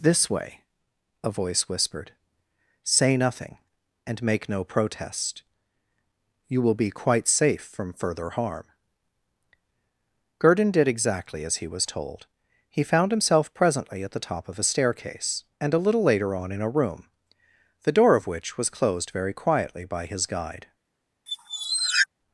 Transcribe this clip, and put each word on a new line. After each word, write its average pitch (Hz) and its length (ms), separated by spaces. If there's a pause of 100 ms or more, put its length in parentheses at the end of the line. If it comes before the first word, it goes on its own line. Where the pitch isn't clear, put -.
"This 165 300
way," - 300 (600)
a 113 60
voice 90 400
whispered. - 440 (720)
"Say 131 340
nothing, - 420 (460)
and 117 160
make 107 260
no 98 160
protest. - 800 (1040)
You 127 140
will 117 120
be 107 160
quite - 380
safe 143 340
from 90 300
further 85 380
harm." 98 420 (1700)
Gurdon 196 340
did 151 160
exactly 101 560
as 82 140
he 82 100
was 92 180
told. 76 420 (420)
He - 220
found 180 200
himself 175 400
presently 135 500
at 95 100
the - 140
top 85 220
of 92 100
a 104 120
staircase, - 760 (160)
and 147 140
a 170 100
little 214 200
later 101 300
on 92 160
in 98 120
a 110 80
room, 113 400 (720)
the 151 100
door 214 240
of 101 100
which 85 300
was 120 140
closed 92 400
very 95 240
quietly 110 500
by 87 220
his 92 200
guide. 85 440 (1600)